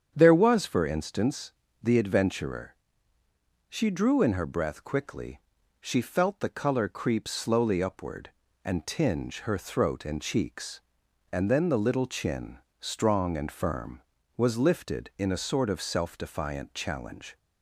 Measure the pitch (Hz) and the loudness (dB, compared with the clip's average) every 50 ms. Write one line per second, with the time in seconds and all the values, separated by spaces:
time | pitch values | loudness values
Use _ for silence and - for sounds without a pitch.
0 | _ _ _ 143 165 165 165 165 208 233 240 202 - - - 95 82 71 76 78 | _ _ _ 8 10 10 10 10 8 6 6 4 0 0 0 0 0 2 0 -4
1 | - - - 98 101 135 151 - - - _ _ _ _ _ _ - 113 120 117 | -4 -4 -2 0 0 0 0 -4 -12 -16 _ _ _ _ _ _ 0 2 4 4
2 | 107 98 101 101 95 92 - - - 67 64 60 60 - _ _ _ _ _ _ | 4 4 2 4 4 2 0 -4 -8 -6 -8 -10 -12 -14 _ _ _ _ _ _
3 | _ _ _ _ _ _ _ _ _ _ _ _ _ _ - - 226 214 185 165 | _ _ _ _ _ _ _ _ _ _ _ _ _ _ -4 -2 0 0 2 2
4 | 202 247 285 277 202 120 92 90 85 71 64 85 80 76 73 - _ - - 139 | 2 4 4 6 4 4 2 0 -2 -2 -2 -2 -2 -2 -4 -8 _ -4 -4 -4
5 | - - - 69 60 62 65 - _ _ _ _ _ _ _ _ - - - 123 | -4 -4 -12 -10 -10 -10 -12 -16 _ _ _ _ _ _ _ _ -10 -2 0 0
6 | 113 - - 180 180 196 196 _ - 107 _ - - 143 135 127 104 98 _ - | 0 0 0 0 0 0 0 _ -8 -6 _ -2 -2 0 0 0 0 -2 _ -4
7 | - 131 113 107 - - - - - 117 113 117 120 110 98 87 90 92 - - | -2 0 0 0 -2 -6 -10 -6 0 2 2 2 4 2 2 0 0 -2 -4 -8
8 | - 64 - - - - _ _ _ _ _ _ _ - 95 85 - - - - | -12 -12 -12 -12 -16 -18 _ _ _ _ _ _ _ -4 -4 -4 -4 -6 -4 0
9 | 160 123 85 73 64 62 - - - 113 104 90 - - - 127 107 80 65 64 | 0 0 0 0 -4 -6 -10 -8 -4 -4 -4 -4 -6 -6 -2 0 0 0 -2 -4
10 | - 73 76 76 - - - 117 78 58 _ - - - - - _ _ _ _ | -6 -6 -6 -6 -6 -2 -2 -2 -2 -2 _ -14 -14 -14 -14 -16 _ _ _ _
11 | _ _ _ _ _ _ - 92 95 101 123 147 175 180 143 110 104 120 127 131 | _ _ _ _ _ _ -4 -2 0 2 2 2 2 0 0 2 0 0 0 0
12 | 127 123 - - - 92 71 64 60 57 64 - _ _ _ _ - - - - | -4 -4 -6 -4 -4 -2 -2 -4 -6 -10 -14 -18 _ _ _ _ -12 -12 -4 0
13 | 110 110 104 98 90 87 82 73 73 76 - - - 85 - 62 57 58 62 - | 2 2 4 2 0 0 -2 -4 -4 -6 -6 -4 -4 -2 -2 -4 -8 -10 -16 -18
14 | _ _ _ _ _ _ _ - 117 123 113 117 131 170 175 - - - 76 58 | _ _ _ _ _ _ _ 0 0 0 2 2 2 2 0 0 -4 -8 -8 -8
15 | 62 - _ - 98 95 92 87 - - 151 135 131 104 92 80 - - - 90 | -8 -12 _ -4 -2 -2 -2 -2 -4 -4 -2 -2 0 0 -2 -4 -6 -4 -2 -4
16 | 85 - - - 85 - - - 78 73 71 69 67 - _ - - - 76 65 | -4 -4 -8 -12 -12 -8 -6 -6 -6 -4 -6 -8 -8 -10 _ -8 -6 -6 -6 -6
17 | 60 55 - - - - - _ _ _ _ _ | -8 -14 -16 -16 -18 -20 -20 _ _ _ _ _